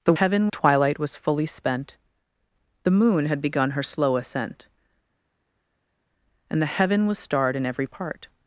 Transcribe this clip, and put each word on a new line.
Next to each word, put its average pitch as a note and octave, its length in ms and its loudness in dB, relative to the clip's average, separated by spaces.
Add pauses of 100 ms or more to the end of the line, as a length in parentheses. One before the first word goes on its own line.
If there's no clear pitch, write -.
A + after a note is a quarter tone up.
The E3+ 140 4
heaven G3+ 320 2
twilight C#3+ 540 2
was D3+ 160 -6
fully D3+ 320 -2
spent, - 500 -4 (840)
The F#3 80 2
moon G3 340 2
had C#3+ 160 -2
begun C#3+ 300 0
her C#3 100 -4
slow C3+ 360 0
ascent, - 500 -6 (1800)
And D#3 140 0
the D3+ 140 -2
heaven G3+ 320 2
was G#3 100 -2
starred C3+ 380 0
in C3 100 -2
every B2+ 220 -4
part. - 400 -12 (180)